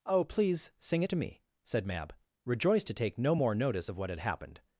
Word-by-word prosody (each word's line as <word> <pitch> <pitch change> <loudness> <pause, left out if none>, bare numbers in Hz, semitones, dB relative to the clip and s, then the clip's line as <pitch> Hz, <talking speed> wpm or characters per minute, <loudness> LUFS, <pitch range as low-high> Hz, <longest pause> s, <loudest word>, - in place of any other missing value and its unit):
"Oh, 190 -2 +4
please 180 -1 +2
sing 170 0 +2
it 185 - 0
to 185 - +1
me," 155 - -5 0.2
said - - 0
Mab, 85 -6 -6 0.3
rejoiced 180 - +3
to - - -2
take 115 -2 -2
no 145 +7 +3
more 125 -9 +2
notice 115 -8 0
of 95 - -6
what 95 0 -5
had 85 -3 -6
happened. - - -5
135 Hz, 225 wpm, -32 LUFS, -, 0.3 s, Oh